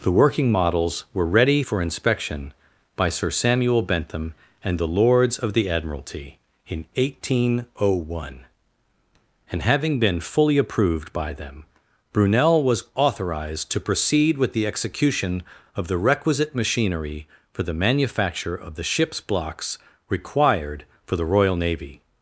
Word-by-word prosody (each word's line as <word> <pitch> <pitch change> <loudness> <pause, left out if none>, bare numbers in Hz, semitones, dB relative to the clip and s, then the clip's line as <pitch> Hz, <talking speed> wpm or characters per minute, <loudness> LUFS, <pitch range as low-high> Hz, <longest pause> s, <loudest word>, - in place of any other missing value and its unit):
The 95 - +1
working 135 - +4
models 85 -4 +1
were 90 +2 +1
ready 140 +5 +6
for 110 -8 -2
inspection 75 -3 -2 0.4
by - - +1
Sir - - -2
Samuel 120 -1 +3
Bentham 80 -4 -4 0.3
and 90 -2 -2
the 85 - 0
Lords 120 +7 +4
of 110 -4 -3
the 110 -4 +1
Admiralty 75 -3 -6 0.3
in 80 0 -8
eighteen 120 -2 0 0.2
oh 100 -2 +3
one, 80 -6 -9 1.0
and - - -5
having 145 0 +2
been 100 -7 +2
fully 150 - +2
approved 85 - 0
by 75 -3 -5
them, 75 +1 -14 0.5
Brunel 120 +11 +4
was 120 -6 +1
authorized 80 - -1
to - - 0
proceed 150 0 +2
with 130 -2 0
the 110 -2 0
execution 100 -7 -1 0.3
of 85 - -5
the 90 - -1
requisite 145 - +1
machinery 85 -10 -2 0.2
for - - -4
the 85 - -5
manufacture 100 - 0
of 85 -3 -12
the - - -7
ship's - - 0
blocks - - -4 0.3
required 80 - +1 0.2
for 95 - -1
the 85 -2 -2
Royal 95 +1 +3
Navy. 80 -4 -4
95 Hz, 140 wpm, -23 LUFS, 80-125 Hz, 1.0 s, ready